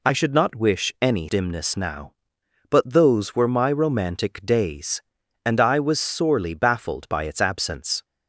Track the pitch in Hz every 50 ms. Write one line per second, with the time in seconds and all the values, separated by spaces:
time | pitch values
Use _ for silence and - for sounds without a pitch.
0 | _ 131 139 - 165 147 135 151 180 - - 113 110 110 95 - - - - _
1 | 127 131 120 90 80 76 104 98 92 90 85 82 76 - - 101 92 85 73 71
2 | 73 69 _ _ _ _ _ _ _ _ _ _ _ _ - 143 - 131 123 170
3 | 165 139 120 107 98 - - 123 120 120 127 123 123 139 143 143 156 156 135 113
4 | 92 90 90 - 113 98 _ - 98 95 117 117 104 82 73 73 73 - - -
5 | _ _ _ _ _ _ _ _ _ 117 113 113 117 117 135 147 143 147 160 -
6 | - - - - 175 160 147 117 90 85 82 78 120 120 120 110 - - 71 62
7 | - _ - 76 78 78 - - 104 92 95 - - - 82 65 67 - - -
8 | _ _ _ _ _